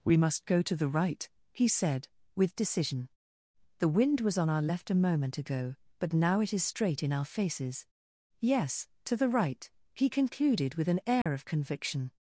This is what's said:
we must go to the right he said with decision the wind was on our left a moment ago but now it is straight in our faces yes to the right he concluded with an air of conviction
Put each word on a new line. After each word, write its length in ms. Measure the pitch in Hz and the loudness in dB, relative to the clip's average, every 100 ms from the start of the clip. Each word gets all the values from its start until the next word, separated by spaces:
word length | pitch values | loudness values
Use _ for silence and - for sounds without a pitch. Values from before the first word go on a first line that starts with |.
we 140 | 180 165 | 4 4
must 280 | 160 - | 4 0
go 160 | - 175 | 0 0
to 140 | 175 | 2
the 120 | 160 147 | -2 0
right 420 | 156 180 - - _ _ | 0 -2 -4 -12 _ _
he 140 | - 240 | 0 0
said 400 | - 170 131 - _ - | 2 0 -2 -6 _ -14
with 200 | - 190 | -2 -2
decision 540 | - 214 - 151 131 127 _ _ _ _ _ - _ | 0 -4 -2 -2 -4 -6 _ _ _ _ _ -20 _
the 80 | 165 | 2
wind 340 | 165 269 285 | 4 2 2
was 160 | 214 185 | 0 0
on 120 | 160 | 0
our 120 | 156 | 0
left 280 | 151 175 - | 0 -4 0
a 60 | |
moment 420 | 185 180 160 135 135 | 2 4 2 0 -4
ago 380 | 139 131 127 139 - _ | -4 -4 -4 -8 -18 _
but 140 | 165 | 0
now 260 | 160 170 196 | 2 2 2
it 140 | 214 | 0
is 100 | 202 | -2
straight 400 | - - 208 147 | -4 -2 -2 0
in 100 | 143 | -2
our 120 | 143 | -2
faces 600 | 143 - 190 - 131 131 - _ _ _ _ _ | -4 -4 -4 -4 -6 -8 -14 _ _ _ _ _
yes 480 | 233 269 143 - - _ | 0 0 0 -6 -10 _
to 100 | - | -6
the 140 | 226 262 | 0 2
right 400 | 240 160 - - _ _ | 2 0 -4 -14 _ _
he 160 | - 269 | -2 0
concluded 680 | - 262 - 294 214 135 | 2 -2 2 0 2 0
with 120 | 160 160 | 0 0
an 140 | 175 | 0
air 280 | - 254 165 | 0 0 0
of 120 | 139 | -4
conviction 680 | - 156 143 143 - 139 127 _ _ | -2 -4 -2 -6 -4 -6 -6 _ _